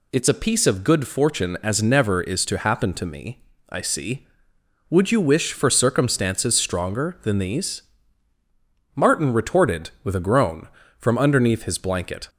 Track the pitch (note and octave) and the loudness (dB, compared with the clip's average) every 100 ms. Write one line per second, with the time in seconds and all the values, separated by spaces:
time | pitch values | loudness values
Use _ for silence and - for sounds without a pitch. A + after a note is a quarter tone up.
0 | _ B2+ C3+ B2+ - A3+ - F#2+ G2 D#3+ | _ 0 0 0 0 2 0 0 2 2
1 | B2 - D3+ - F2+ F2+ G#2+ G#2 A2 C#3 | 0 -2 -2 0 -6 -4 -2 0 2 2
2 | A2 F#2 - F#2 - G2 G#2+ - G#2 E2+ | 2 0 -2 -4 -2 -2 0 0 -2 -4
3 | F2+ D2 C#2 B2 _ _ _ F2+ - - | -8 -8 -12 -14 _ _ _ -10 -6 -6
4 | E2+ C3 _ _ _ _ _ _ _ E3 | -6 -10 _ _ _ _ _ _ _ 2
5 | G3 A#3 D3+ D#3+ - - C3+ - B2 - | 4 2 4 2 0 0 2 2 2 2
6 | B2 - F#2+ F#2 A#2+ - - F2+ F2+ G#2 | -2 -2 -2 -2 0 0 0 -4 -4 -4
7 | D#3+ F3+ - G2+ F#2 C3 - - _ _ | -6 -4 -2 0 -2 -4 -6 -10 _ _
8 | _ _ _ _ _ _ _ _ _ - | _ _ _ _ _ _ _ _ _ 2
9 | G3+ C4+ D3 A2+ - F#3+ D3+ E2+ D#2+ _ | 2 4 2 0 2 2 2 0 -8 _
10 | - F#2 F2 C3 G2+ D#2+ - - - _ | -4 -2 2 2 2 -4 -16 -20 -20 _
11 | B2 A2+ C#3+ C#3+ A#2+ A2+ - F2 F#2 F#2 | 0 2 4 4 4 2 -2 -6 -4 -4
12 | E2+ - - | -4 -10 -12